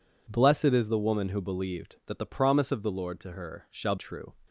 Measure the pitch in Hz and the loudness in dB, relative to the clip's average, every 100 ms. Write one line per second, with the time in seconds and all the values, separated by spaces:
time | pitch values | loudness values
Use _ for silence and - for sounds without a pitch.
0 | _ _ - 113 135 147 147 123 107 110 | _ _ -6 4 4 6 4 4 2 0
1 | 104 107 98 101 92 92 95 87 - - | 2 2 0 -2 -4 -4 -4 -6 -10 -18
2 | - - 107 - 135 143 139 123 104 95 | -12 -8 -8 0 2 2 2 -2 -2 -2
3 | 90 87 95 92 82 85 - - 107 98 | -6 -8 -10 -10 -10 -12 -16 -6 -2 -2
4 | - 80 - - - | -4 -12 -12 -18 -20